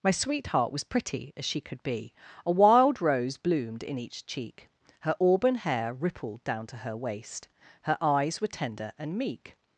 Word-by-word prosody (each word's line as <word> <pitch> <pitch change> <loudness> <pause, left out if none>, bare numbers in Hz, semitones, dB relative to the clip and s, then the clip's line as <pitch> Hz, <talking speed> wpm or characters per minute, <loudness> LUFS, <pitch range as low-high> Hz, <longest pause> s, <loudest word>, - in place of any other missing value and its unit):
My 195 - +6
sweetheart 285 - +1
was 145 +2 -3
pretty 245 -2 -3
as - - -6
she - - -1
could - - -13
be, - - -5 0.3
a 175 - +1
wild 225 +9 +8
rose 135 -4 +1
bloomed 130 -7 -1
in 140 -3 -5
each 120 - -10
cheek, - - -9 0.3
Her 160 0 0
auburn 190 +8 +5
hair 125 - -2
rippled 130 -6 -5
down 110 0 -4
to 130 - -13
her 115 -2 -7
waist, 110 -2 -7 0.3
her 155 - 0
eyes 145 0 +2
were 215 - 0
tender 110 - -6
and 155 +6 -6
meek. 260 +2 -6
150 Hz, 180 wpm, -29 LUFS, 120-190 Hz, 0.3 s, wild